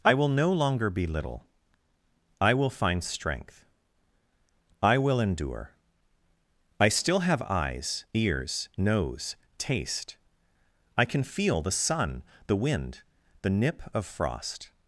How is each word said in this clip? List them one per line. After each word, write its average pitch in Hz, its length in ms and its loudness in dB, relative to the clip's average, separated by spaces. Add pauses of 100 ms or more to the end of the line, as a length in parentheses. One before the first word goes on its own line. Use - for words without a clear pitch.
I 127 100 8
will 143 160 4
no 143 220 4
longer 139 380 2
be 90 160 0
little. 69 400 -6 (920)
I 104 140 4
will 135 180 0
find 90 320 0
strength. - 640 -8 (1160)
I 110 160 6
will 135 220 2
endure.... 78 520 -2 (1080)
I 104 100 6
still 175 300 2
have 175 240 0
eyes, 69 640 -4 (100)
ears, 87 600 -2
nose, 92 600 -2 (240)
taste. - 580 -6 (800)
I 180 80 6
can 143 160 -2
feel 135 400 0
the 80 80 -2
sun, 95 540 -2 (240)
the 104 80 4
wind, 98 460 -2 (400)
the 98 80 0
nip 107 340 0 (100)
of 107 120 -2
frost. - 680 -6 (160)